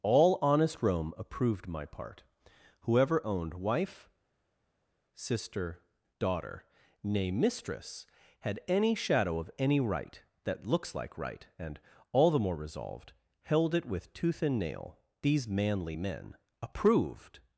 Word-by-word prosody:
All 180 +4 +7
honest 155 +3 +4
Rome 80 -3 +1
approved 115 -8 -2
my 80 -4 -6
part; - - -13 0.6
Whoever 135 +7 +4
owned 90 -6 -3
wife, 110 - -2 1.1
sister, 85 0 -5 0.4
daughter, 90 -3 -3 0.4
nay, 100 -3 -1
Mistress, 230 - -2 0.3
had - - -4
any 215 +5 +3
shadow 90 - +2
of 80 - -7
any 140 +2 +3
right 110 -8 -2 0.2
That - - -5
looks - - 0
like - - -8
right, - - -8
and, 75 -3 -9 0.3
all 145 +7 +7
the 150 -7 +3
more 90 -5 -1
resolved, 75 +1 -10 0.3
Held 160 +1 +3
it 170 -1 +2
with 95 -5 -7
tooth 170 -1 -2
and 135 -6 +2
nail, 80 -5 -6 0.2
these 145 -3 +2
manly 100 -5 -1
men 90 +4 -7 0.3
Approved! - - +1
105 Hz, 130 wpm, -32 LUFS, -, 1.1 s, All